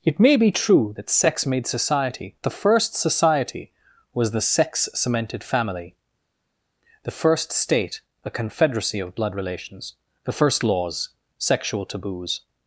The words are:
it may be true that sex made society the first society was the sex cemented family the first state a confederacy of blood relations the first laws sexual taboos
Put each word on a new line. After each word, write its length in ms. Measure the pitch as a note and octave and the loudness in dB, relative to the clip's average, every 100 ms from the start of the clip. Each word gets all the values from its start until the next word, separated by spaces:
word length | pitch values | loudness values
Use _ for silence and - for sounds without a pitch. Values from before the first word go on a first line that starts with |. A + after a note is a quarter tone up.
it 160 | - D3+ | -2 4
may 160 | B3 | 6
be 160 | C#4 A3 | 6 4
true 440 | - - F3 G#2+ | 2 4 4 4
that 160 | G#2 - | -6 -2
sex 340 | - E3+ - | 2 2 0
made 220 | C3+ C3 A#2+ | -2 -2 -2
society 680 | B2 - C#3+ C3 - - _ | -4 -2 0 -2 -6 -14 _
the 80 | - | -6
first 440 | - G3+ A3+ - | 0 2 4 2
society 760 | - E3 - D#3+ D3+ B2 - F2 _ _ _ _ | 0 0 2 4 2 -2 -8 -14 _ _ _ _
was 160 | B2+ A2+ | -2 0
the 100 | A2 | 0
sex 480 | - - D#3 - - | 0 2 2 0 -4
cemented 480 | - B2+ A#2 A2+ A#2 | -2 0 0 -2 -8
family 520 | - B2+ A2 F2+ F2 _ _ _ _ _ _ _ _ _ _ _ | -2 -2 0 -6 -10 _ _ _ _ _ _ _ _ _ _ _
the 80 | - | -10
first 400 | - D#3+ D#3+ - | 0 2 2 0
state 500 | - - C3+ F2+ - _ _ | -2 2 0 0 -8 _ _
a 60 | G#2+ | -10
confederacy 680 | - A2 - D#3 A#2 - G#2 | -6 -6 2 2 2 -4 -4
of 160 | F2+ G2 | -6 -4
blood 180 | G#2+ | -4
relations 600 | F#2+ F#2+ F2+ - F#2+ - _ _ _ - | -2 -6 -6 -10 -14 -16 _ _ _ -8
the 60 | |
first 300 | - D3 - | 0 2 2
laws 480 | A2+ F#2 F2 - - _ _ _ | 2 2 -2 -6 -10 _ _ _
sexual 480 | - C3+ - G#2 F#2+ | 0 0 0 -6 -6
taboos 560 | G2+ G2 F2+ F2 - _ _ | -6 -6 -6 -6 -8 _ _